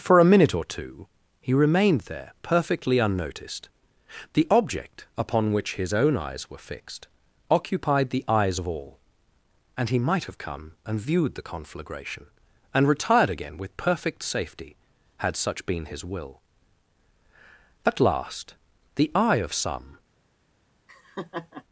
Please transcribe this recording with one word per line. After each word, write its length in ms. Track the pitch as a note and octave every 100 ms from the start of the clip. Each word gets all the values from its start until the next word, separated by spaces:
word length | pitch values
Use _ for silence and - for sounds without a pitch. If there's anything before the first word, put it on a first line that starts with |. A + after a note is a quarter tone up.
For 180 | - F3+
a 120 | E3+
minute 240 | G3+ E3
or 100 | F2
two 400 | D#2 - C2 C#2 - _ _ _
he 140 | -
remained 480 | C3 D3+ F3 G#3 C3+
there 320 | - D2 C#2 -
perfectly 560 | - E3+ E3 F3 - B2+
unnoticed: 720 | G#2+ F#2+ D2+ - - - - _ _ _ _ - -
the 140 | - D#3+
object 560 | A3 F#3+ C#2 - - -
upon 380 | - A#2+ A#2 G#2+
which 220 | G#2 -
his 180 | - F2+
own 240 | G#2 D3 B2
eyes 320 | C#2+ C2 -
were 180 | - -
fixed 400 | - - - - _ _ _ _
occupied 580 | E3+ - F#3+ - C#3 C3
the 160 | B2+ -
eyes 320 | A2 G2 F#2
of 80 |
all, 360 | F2 D#2 C#2 _ _ _ _ _ _ _ _ -
and 120 | A#2
he 100 | B2
might 240 | B2+ F#3
have 140 | - -
come 340 | - C#2+ D#2 -
and 160 | A2 A2
viewed 340 | A#2 F3 C3+
the 80 | D2+
conflagration, 840 | - E2+ D#2 - D2+ C#2+ - - C#2+ _ _ _ _
and 140 | C3+ C#3
retired 420 | D3 - A#3 C#3+
again 280 | D#2 D2 E2+
with 180 | F#2+
perfect 480 | - - F3 E3 -
safety, 540 | - A#2+ - - - - _ _ _ _
had 180 | F#2
such 300 | - - -
been 220 | - E2+ D2+
his 180 | D2
will. 340 | F2+ F#2 C#2 - _ _ _ _ _ _ _ _ _ _ - - _ _
At 140 | - -
last 560 | A#2 C#2+ - - - - _ _ _
the 160 | - D#3
eye 300 | F#3 A3+ C#3
of 100 | D#2+
some 460 | - - B1+ C2+ C#2+ _ _ _ _ _ _ _ _ _ - _ - F3+ F3 E3+ C#3+ _